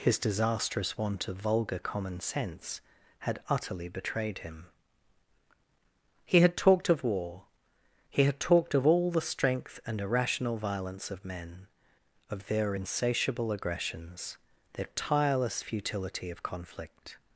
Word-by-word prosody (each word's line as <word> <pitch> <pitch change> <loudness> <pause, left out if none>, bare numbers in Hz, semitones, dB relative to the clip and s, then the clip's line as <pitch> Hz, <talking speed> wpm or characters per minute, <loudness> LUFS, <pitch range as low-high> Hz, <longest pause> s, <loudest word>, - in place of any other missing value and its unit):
His - - +4
disastrous 110 +2 0
want 100 -3 -2
of 95 - -5
vulgar 110 0 0
common 95 -1 -5
sense - - -4 0.5
had - - -2
utterly 90 -1 -2
betrayed 105 +3 -4
him. 80 +1 -12 1.6
He 180 - +7
had 175 0 +7
talked 190 0 +6
of 170 -6 +4
war, 95 -5 -2 0.7
he 140 - +4
had 140 0 +2
talked 170 -2 +5
of 140 0 +4
all 175 +2 +6
the 165 -1 +2
strength 130 -4 -1
and 110 -2 -4
irrational 120 +3 +1
violence 100 -3 -5
of 95 0 -9
men, 90 0 -10 0.6
of 100 -2 -8
their 105 -2 0
insatiable 120 +4 0
aggressions, 90 -3 -5 0.4
their - - -6
tireless 140 -5 +1
futility 100 -4 -4
of 85 - -10
conflict. 90 0 -10
105 Hz, 130 wpm, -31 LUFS, 95-130 Hz, 1.6 s, He